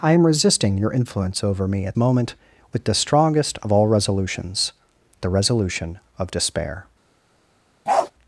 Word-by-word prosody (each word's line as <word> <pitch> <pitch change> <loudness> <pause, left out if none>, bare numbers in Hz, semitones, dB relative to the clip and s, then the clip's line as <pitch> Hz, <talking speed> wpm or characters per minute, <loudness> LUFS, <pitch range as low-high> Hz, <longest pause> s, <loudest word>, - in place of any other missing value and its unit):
I 155 0 +5
am 170 0 +6
resisting 150 - +3
your 110 +2 -1
influence 100 -7 -3
over 100 -2 -1
me 95 0 -3
at 95 - -7
moment, 120 0 +1 0.4
with - - -4
the - - 0
strongest 150 0 +2
of 105 - -5
all 105 +1 +5
resolutions 95 -2 -1 0.5
the 90 - -3
resolution 95 -3 0 0.2
of - - -6
despair. - - -4
105 Hz, 140 wpm, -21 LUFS, 95-130 Hz, 0.5 s, am